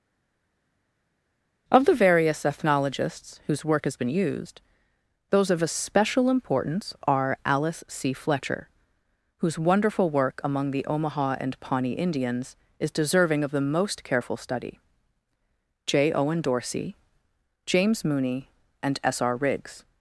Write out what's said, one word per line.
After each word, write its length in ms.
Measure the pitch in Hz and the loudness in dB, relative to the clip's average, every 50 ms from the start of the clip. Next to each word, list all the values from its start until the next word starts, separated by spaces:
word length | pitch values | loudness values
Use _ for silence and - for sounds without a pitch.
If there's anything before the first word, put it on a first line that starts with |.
| _ _ _ _ _ _ _ _ _ _ _ _ _ _ _ _ _ _ _ _ _ _ _ _ _ _ _ _ _ _ _ _ _ _ | _ _ _ _ _ _ _ _ _ _ _ _ _ _ _ _ _ _ _ _ _ _ _ _ _ _ _ _ _ _ _ _ _ _
Of 140 | - 254 277 | 4 6 6
the 120 | 381 349 | 6 4
various 500 | 240 202 185 175 165 160 156 151 - - | 6 6 6 6 6 4 2 0 0 -2
ethnologists 960 | 147 147 - - 156 147 143 139 139 - - - 165 - - - - - - _ | -4 -2 0 0 2 2 2 0 -2 -2 -4 -4 -4 -6 -10 -20 -20 -20 -12 _
whose 180 | - 151 - - | -4 -4 -2 0
work 180 | 156 147 147 - | 0 0 0 0
has 140 | 147 - | -4 -4
been 120 | _ 127 123 | _ -4 -2
used, 520 | 143 190 196 147 131 - - - _ - _ _ _ _ _ _ _ _ _ _ _ _ _ _ | -2 -2 -2 -2 -4 -6 -10 -12 _ -20 _ _ _ _ _ _ _ _ _ _ _ _ _ _
those 200 | - 202 196 180 | 2 2 2 2
of 100 | 185 160 | 0 0
especial 680 | 165 156 - - - - _ 202 214 - - 262 254 254 | 0 -2 -2 -6 -8 0 _ 2 2 2 0 0 2 2
importance 680 | 262 262 _ - 139 127 - - 151 202 - - - _ - | 0 -2 _ 0 -2 0 0 -2 -4 -4 -6 -8 -18 _ 0
are 320 | - 139 135 135 135 - _ _ | 0 0 2 0 -2 -4 _ _
Alice 380 | 131 139 139 151 160 165 - - - | 0 0 0 0 -4 -6 -8 -14 -14
C. 240 | - - - 135 135 | -12 -6 -4 -4 -4
Fletcher, 560 | - - 156 147 131 - - - - - _ _ _ _ _ _ _ _ _ _ _ _ _ _ _ | -2 -2 -2 -2 -2 -2 -6 -8 -8 -8 _ _ _ _ _ _ _ _ _ _ _ _ _ _ _
whose 200 | - 165 147 165 | -4 -2 -2 0
wonderful 500 | 160 170 185 208 202 220 - - 190 165 | 2 4 4 4 4 2 2 2 0 2
work 300 | 147 139 131 135 - - - | 2 2 0 0 -2 -4 -4
among 260 | 143 139 139 139 143 | -2 -2 -2 -2 -2
the 140 | 135 139 - | -4 -4 -4
Omaha 500 | - 156 151 156 151 139 147 139 135 131 - | -2 -2 -2 -2 -4 -2 -2 -2 2 2 2
and 180 | - 131 131 _ | 0 0 -4 _
Pawnee 320 | - - 139 127 127 127 117 | -4 -2 -2 0 0 -2 -2
Indians 600 | - 175 180 160 135 127 123 123 123 131 - - _ _ _ _ _ | -2 -2 -2 0 0 -2 -2 -2 -4 -6 -8 -14 _ _ _ _ _
is 100 | 139 151 | -6 -4
deserving 540 | _ - 156 143 - 185 180 160 156 147 147 | _ -2 0 2 4 4 4 4 2 0 0
of 80 | 139 | -2
the 100 | 151 143 | -2 -2
most 440 | 139 139 151 165 196 202 - - - | 0 0 0 0 0 -2 -4 -10 -4
careful 320 | - 139 123 - - 104 | -2 -2 -2 0 -2 -8
study, 420 | - - - 127 120 - - - _ _ _ _ _ _ _ _ _ _ _ _ _ _ _ _ _ _ _ _ _ _ | -8 -6 -6 -6 -6 -6 -10 -14 _ _ _ _ _ _ _ _ _ _ _ _ _ _ _ _ _ _ _ _ _ _
J. 280 | - - 143 139 160 - | 0 2 2 2 2 2
Owen 280 | - 139 147 165 170 | 0 0 0 0 -2
Dorsey, 540 | 156 139 123 120 - - - - - 190 - _ _ _ _ _ _ _ _ _ _ _ _ _ _ | 0 0 -2 -2 -4 -6 -8 -8 -8 -8 -12 _ _ _ _ _ _ _ _ _ _ _ _ _ _
James 400 | - - 180 190 214 226 - - | 0 2 2 4 2 0 0 0
Mooney, 440 | 160 143 139 131 127 127 131 - _ _ _ _ _ _ _ | -2 0 0 0 -2 -4 -6 -8 _ _ _ _ _ _ _
and 160 | - 139 139 - - | -4 -4 -4 0 -2
S 180 | 127 127 - | -2 0 0
R 140 | 123 123 123 | -2 -2 0
Riggs. 480 | 123 143 139 113 - _ - - - _ _ _ _ | 0 0 -2 -2 -2 _ -14 -20 -20 _ _ _ _